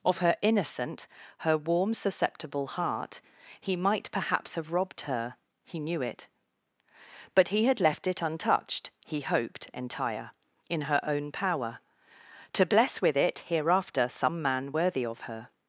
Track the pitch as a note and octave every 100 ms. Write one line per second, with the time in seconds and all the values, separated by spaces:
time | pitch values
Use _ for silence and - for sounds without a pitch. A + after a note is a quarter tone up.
0 | - F3 F3 - G#3+ A3+ D#3+ - B2+ -
1 | - - - _ D#3+ D#3 D3+ E3+ G3+ A3
2 | G3 - - - D3+ C#3+ C#3 - E3 A#2
3 | - - _ _ - - - F3+ F#3+ G#3+
4 | - G3+ - F3+ - - D#3 F3 F#3 -
5 | - B2 A#2 - _ _ - E3 D3+ E3+
6 | B2 - - _ _ _ _ _ _ -
7 | - - - - F3 G#3 A#3 B3+ E3 D3
8 | F#3 F3+ D#3+ D#3+ A3+ - - - - _
9 | - D3 C#3+ E3+ A#2 - - B2 B2+ -
10 | B2+ A2 A#2 _ _ _ _ E3+ D3 C#3+
11 | - D3 D3 - G3 D#3+ A#2 A#2 _ _
12 | _ - - - - - F3 G3+ C4 -
13 | F3 C#3 E3+ - - E3 D3+ F#3 - C#3
14 | B2 - C3+ E3+ D3 C3 C#3 D3+ F3+ C#3
15 | A#2+ A2+ - A2+ A#2 _